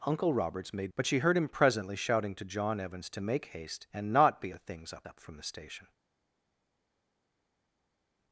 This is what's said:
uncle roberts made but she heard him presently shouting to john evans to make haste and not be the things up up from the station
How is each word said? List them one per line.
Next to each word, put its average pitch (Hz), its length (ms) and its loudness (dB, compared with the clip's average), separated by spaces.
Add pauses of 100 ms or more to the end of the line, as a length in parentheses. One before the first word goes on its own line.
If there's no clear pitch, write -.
uncle 156 300 2
roberts 92 400 -2
made 98 220 -4
but 131 100 0
she 139 120 2
heard 170 180 4
him 160 120 2
presently 107 480 4
shouting 104 380 0
to 101 100 -8
john 104 360 0
evans 90 300 -8
to - 100 -8
make 113 260 -2
haste - 460 -12
and 104 200 -4
not 143 280 6
be 92 120 -6
the 85 80 -12
things 82 340 -12
up - 140 -14
up 85 140 -16
from 78 180 -14
the 73 60 -16
station - 440 -12 (2500)